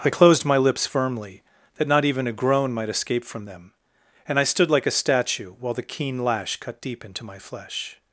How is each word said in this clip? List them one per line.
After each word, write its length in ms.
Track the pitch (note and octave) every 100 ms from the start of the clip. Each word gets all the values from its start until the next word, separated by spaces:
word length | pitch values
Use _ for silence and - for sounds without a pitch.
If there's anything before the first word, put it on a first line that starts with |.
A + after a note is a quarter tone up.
I 60 | C#3+
closed 360 | - F3 D#3+
my 120 | D3 C#3
lips 300 | C3 B2 -
firmly, 560 | C#3 C3 A#2+ G#2 F#2+ _ _ _ -
that 100 | C#3+
not 180 | D3
even 200 | C#3+ C3
a 60 | B2
groan 420 | G#2+ B2+ C#3 C3+
might 160 | A2+ A2
escape 340 | G#2 - A#2+
from 220 | - A2+
them, 280 | G2+ F#2 F2+ _ _ _ _ _ -
and 100 | C#3
I 60 |
stood 240 | C#3 - E3+
like 180 | D3 C3+
a 40 |
statue 640 | - - B2+ A#2+ - G2 G2
while 140 | B2
the 100 | A#2
keen 400 | A#2 - C#3+ B2+
lash 320 | B2 A2+ F#2
cut 240 | - - -
deep 240 | C3+ A#2
into 220 | G#2 F#2+
my 120 | A2 G2
flesh. 640 | - A2+ F#2+ - - - _